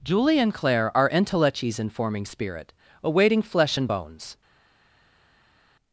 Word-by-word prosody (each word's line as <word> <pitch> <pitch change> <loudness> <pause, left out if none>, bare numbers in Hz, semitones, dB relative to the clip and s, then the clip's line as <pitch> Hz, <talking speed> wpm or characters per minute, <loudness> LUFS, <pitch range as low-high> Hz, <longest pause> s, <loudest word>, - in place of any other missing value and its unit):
Julie 235 - +2
and 230 -4 +2
Claire 120 - 0
are 135 +1 +4
entelechies 150 - 0
informing 110 -1 -5
spirit 95 -6 -10 0.3
awaiting 205 +7 +4
flesh 165 - +1
and 130 -2 -2
bones. 80 -8 -8
135 Hz, 110 wpm, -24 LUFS, -, 0.3 s, are